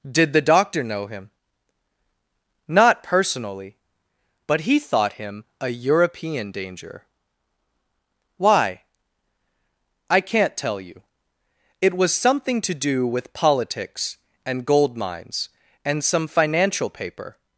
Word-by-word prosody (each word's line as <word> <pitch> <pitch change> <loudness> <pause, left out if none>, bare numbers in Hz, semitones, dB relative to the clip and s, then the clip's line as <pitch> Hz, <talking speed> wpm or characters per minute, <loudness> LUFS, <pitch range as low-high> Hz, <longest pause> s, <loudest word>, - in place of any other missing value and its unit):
"Did 160 +2 +3
the 155 - +6
doctor 160 +1 +3
know 105 -3 -6
him?" 100 -1 -14 1.4
"Not 215 +8 +5
personally; 115 - -2 0.7
but 150 +2 0
he 280 - +3
thought 105 - 0
him 105 0 -12 0.2
a 130 - -4
European 145 - -1
danger." 95 -3 -12 1.3
"Why?" - - +3 1.3
"I 185 - +6
can't 200 +2 0
tell 100 -2 -4
you. 90 -2 -18 0.8
It 190 -1 +3
was 180 -2 +2
something 255 +3 +1
to 180 -3 -2
do 135 -3 -1
with 125 +1 -5
politics 150 -5 -1 0.3
and 130 -1 -5
gold 145 -3 +3
mines, 90 -7 -6 0.4
and 145 0 -2
some 160 0 +1
financial 170 +5 +1
paper. - - -12
150 Hz, 115 wpm, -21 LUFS, 115-185 Hz, 1.4 s, the